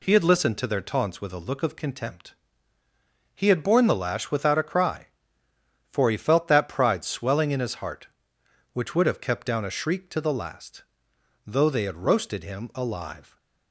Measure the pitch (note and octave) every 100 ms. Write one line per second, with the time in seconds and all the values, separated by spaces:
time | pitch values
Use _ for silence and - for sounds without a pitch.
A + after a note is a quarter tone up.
0 | - G#3 E3+ F3 C3 G#2 A2+ G2+ - C#3
1 | G2+ - G2 F2+ F2 C3+ D#3 - D3 -
2 | A#2 F2 - _ _ _ _ _ _ _
3 | _ _ _ _ G3+ F3 D3 A#3 A#3 G#2+
4 | F2+ F#2+ - D3 D#3 D3 D3+ F3+ F3+ D#2+
5 | - _ _ _ _ _ _ _ _ -
6 | B2 G#2+ - E3 E3+ D3 D3 - B2 F#2
7 | - - A#2+ D3 D3+ C#3 A#2+ - F2+ C#2+
8 | - _ _ _ _ _ _ - - E3
9 | E3 - - A#2 - A2+ G2+ - - F#3
10 | _ D#3 D3+ C3 E2 - - - _ _
11 | _ _ _ _ - A#2 D3+ C3 G2+ E2+
12 | G#2 G#3+ - G2 G2 G2 A2+ - B2 F#2
13 | D#2+ D2+ - _ _ _ _